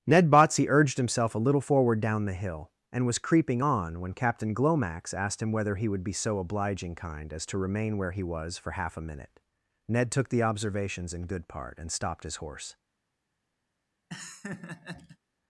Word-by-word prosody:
Ned 165 0 +8
Botsey 150 -1 +8
urged 140 -1 +5
himself 115 -3 0
a 105 - -1
little 140 +4 +4
forward 130 -4 +3
down 110 -1 -1
the 100 - -4
hill, 90 -5 -8 0.2
and 125 0 -1
was 120 - +1
creeping 140 -6 +2
on 90 - 0
when 90 +1 -7
Captain 110 -1 -1
Glomax 120 - 0
asked 100 +4 -3
him 110 0 -2
whether 105 -2 -1
he 115 +3 -2
would 100 -3 -3
be 100 - -4
so 105 +3 -1
obliging 95 -2 -4
kind 75 -3 -11
as 80 +1 -7
to 100 - -6
remain 105 +3 -2
where 95 -2 -3
he 95 -1 -6
was 85 +1 -6
for - - -9
half 80 0 -6
a - - -8
minute. 75 -5 -14 0.5
Ned 120 +1 +1
took 135 -2 +1
the 120 -2 +1
observations 100 -5 -3
in 85 0 -8
good 90 -2 -8
part - - -12
and 80 +1 -12
stopped - - -4
his - - -7
horse. - - -12
105 Hz, 180 wpm, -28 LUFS, 90-120 Hz, 0.5 s, Ned